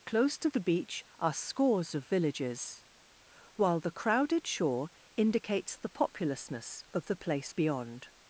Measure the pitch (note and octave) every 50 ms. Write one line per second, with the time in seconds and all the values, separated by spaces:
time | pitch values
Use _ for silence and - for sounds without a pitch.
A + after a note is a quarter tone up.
0 | _ - A3+ A3 C4 C#4+ - - - D#4 - B3 F3 F3+ E3 F3+ - - - -
1 | - - - - - D#3+ C#3+ - - - - - C4+ C4+ A3 F#3 E3 - - D3
2 | C3 - G3 F#3 E3+ D3 C3+ - C#3 B2 A#2+ A#2 - - - - - - - -
3 | - - - - - - - - - - - - G#3 F3+ E3+ E3 - F3 - -
4 | - A3+ G#3+ B3+ C#4+ C#4+ E4 E4 - - - - F3+ D3 B2 A#2+ C#3+ E3+ - -
5 | - - - - G#3+ A3 G#3 A3+ - - G#3 F#3+ - - - - - - - -
6 | D4 - - - F3 D3 C3+ - - - C#3 A#2 - - - - - - - -
7 | - - G3 - - F3 D3+ C#3+ C#3 - - - D#3 D#3 D3 B2+ A#2+ A#2 A#2 B2
8 | - - - - -